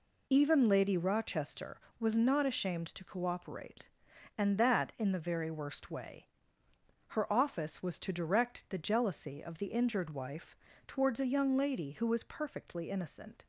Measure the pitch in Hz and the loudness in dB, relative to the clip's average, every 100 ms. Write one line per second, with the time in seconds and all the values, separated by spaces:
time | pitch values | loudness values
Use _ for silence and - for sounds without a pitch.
0 | _ _ _ 269 285 311 233 196 196 185 | _ _ _ 4 6 6 6 6 4 2
1 | 180 214 220 170 147 - - - - _ | 2 0 0 -2 -2 -6 -10 -12 -20 _
2 | 226 220 240 285 277 - 190 170 165 - | 2 4 4 4 2 0 -2 -2 -4 -10
3 | - 185 180 180 - - - - - _ | -10 -4 -2 -2 -6 -10 -10 -16 -20 _
4 | _ - - - 202 196 247 190 139 - | _ -20 -12 0 2 4 4 4 0 -2
5 | 208 185 160 165 160 156 147 - - 147 | 0 0 -2 -2 -2 -4 -6 -8 -8 -8
6 | - - _ _ _ _ _ _ _ _ | -8 -14 _ _ _ _ _ _ _ _
7 | _ 226 - 214 285 - 156 - 180 - | _ -2 2 2 2 -2 -6 -4 -6 -4
8 | - 175 160 202 240 - - 185 - 220 | -4 -4 2 2 2 -4 -8 -8 0 0
9 | 233 - 143 143 - 165 202 240 240 208 | 0 -2 -8 -8 -10 -6 -4 0 0 0
10 | 160 147 131 147 - - - - - - | -2 -6 -6 -8 -12 -20 -20 -20 -10 0
11 | 269 247 262 277 277 262 285 240 143 147 | 0 2 0 2 2 2 0 -2 -4 -2
12 | 226 233 - - 294 - - 175 170 190 | 0 0 -4 -8 -6 -6 -8 -8 -4 -4
13 | 170 - - - | -4 -8 -14 -14